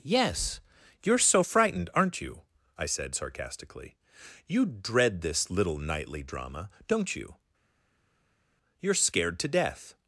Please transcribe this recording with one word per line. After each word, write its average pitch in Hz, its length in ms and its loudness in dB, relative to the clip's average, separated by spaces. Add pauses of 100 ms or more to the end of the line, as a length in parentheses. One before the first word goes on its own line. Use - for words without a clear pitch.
"Yes, 214 580 0 (420)
you're 233 160 4
so 190 240 6
frightened, 175 520 2
aren't 180 280 2
you?" 65 220 -10 (340)
I 80 100 -4
said 69 300 -4
sarcastically. - 800 -10 (500)
"You 233 200 2
dread 113 560 2
this - 280 -2
little 90 300 0
nightly 76 440 -6
drama, 69 460 -10 (180)
don't 214 280 0
you? 53 200 -12 (1400)
You're 190 300 2
scared 87 340 0
to 147 80 -4
death." - 460 -2 (120)